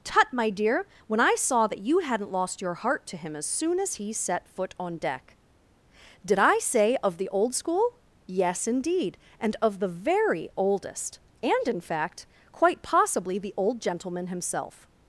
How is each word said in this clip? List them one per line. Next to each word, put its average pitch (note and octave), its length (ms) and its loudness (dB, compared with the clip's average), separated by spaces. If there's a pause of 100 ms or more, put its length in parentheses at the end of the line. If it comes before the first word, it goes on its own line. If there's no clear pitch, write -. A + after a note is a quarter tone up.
"Tut, - 300 4
my A#3 160 2
dear! G#3+ 380 2 (200)
When G#3+ 120 0
I E4+ 160 6
saw A#3 320 2
that - 120 -4
you C#4 200 2
hadn't A#3+ 320 -2
lost F#3 300 -4
your F3+ 140 -4
heart A#3+ 320 -2
to F#3+ 100 -12
him D#3 180 -8
as D3+ 100 -8
soon E4+ 340 0
as G4 160 -4
he G#3 180 -8
set - 340 -4
foot - 320 -8
on F3 180 -6
deck! C#3+ 400 -6 (880)
Did F3+ 140 4
I D#4+ 200 6
say A#3 440 2
'of F3 140 0
the F#3+ 120 -4
old A3 260 0
school'? G4+ 440 0 (280)
Yes, F#3 400 0
indeed, C4 500 -2 (220)
and G#3 220 0
of G#3 180 2
the F#3+ 80 0
very A3 680 0
oldest; - 640 -2 (220)
and, A4 260 0
in F3+ 140 -2
fact, E3 460 -6 (240)
quite E4+ 300 2
possibly G#3 560 2
the G3 180 -6
Old A3 240 2
Gentleman F3+ 480 -4
himself." - 640 -6 (180)